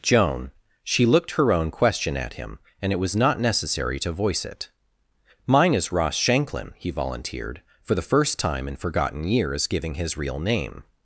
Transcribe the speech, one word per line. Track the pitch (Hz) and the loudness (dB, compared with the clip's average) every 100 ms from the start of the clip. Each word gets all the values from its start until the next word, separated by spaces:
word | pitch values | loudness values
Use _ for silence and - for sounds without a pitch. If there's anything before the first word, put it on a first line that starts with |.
"Joan." | - 120 87 64 67 _ _ _ | 4 4 4 0 -8 _ _ _
She | - - | -4 2
looked | 117 160 - | 6 4 2
her | - 131 | 2 4
own | 87 80 | 4 2
question | - 117 - 82 69 | 2 2 2 -2 -4
at | 60 | -6
him, | - 53 57 _ _ | -8 -12 -12 _ _
and | 98 | -2
it | 92 | 0
was | 92 | 0
not | 101 131 - | 2 2 2
necessary | 120 - - - 62 67 | 0 0 -2 -4 -2 -2
to | 87 | -4
voice | 85 104 87 | -2 -2 -2
it. | - - - _ _ _ _ _ _ _ | -6 -12 -16 _ _ _ _ _ _ _
"Mine | - 139 175 | 2 4 4
is | 113 - | 2 0
Ross | 87 78 | 0 0
Shanklin," | - - 123 147 67 50 - | 0 2 2 0 -6 -8 -8
he | 87 | -6
volunteered, | 78 65 62 - 64 55 - _ _ | -4 -4 -6 -8 -8 -8 -10 _ _
for | - | -2
the | 95 | -2
first | - 139 147 - | 2 2 2 -2
time | - 67 67 | -2 -2 -6
in | |
forgotten | 69 90 78 67 - | -6 -4 0 -2 -2
years | 80 120 76 71 - | 0 0 0 -2 -2
giving | 85 80 | -2 -4
his | 71 82 80 | -4 -4 -4
real | 69 67 | -4 -4
name. | 90 113 64 - - _ | -2 -2 -4 -12 -20 _